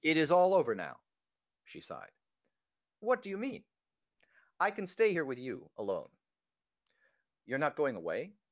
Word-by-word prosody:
'It 160 Hz, +1 st, +5 dB
is 160 Hz, 0 st, +4 dB
all 180 Hz, +1 st, +8 dB
over 450 Hz, -, +4 dB
now,' -, -, -9 dB, 0.6 s
she -, -, -16 dB
sighed. -, -, -10 dB, 0.9 s
'What 250 Hz, +3 st, +2 dB
do 200 Hz, -, -10 dB
you 195 Hz, -, -5 dB
mean?' 225 Hz, -1 st, -6 dB, 0.9 s
'I -, -, +4 dB
can 205 Hz, -4 st, -7 dB
stay 205 Hz, +4 st, +4 dB
here 165 Hz, -4 st, 0 dB
with 130 Hz, -3 st, -6 dB
you 125 Hz, 0 st, -9 dB
alone.' -, -, -5 dB, 1.3 s
'You're 130 Hz, +5 st, -3 dB
not 150 Hz, 0 st, +1 dB
going 145 Hz, -3 st, +1 dB
away?' 205 Hz, +5 st, -6 dB
180 Hz, 155 wpm, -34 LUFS, 155-215 Hz, 1.3 s, all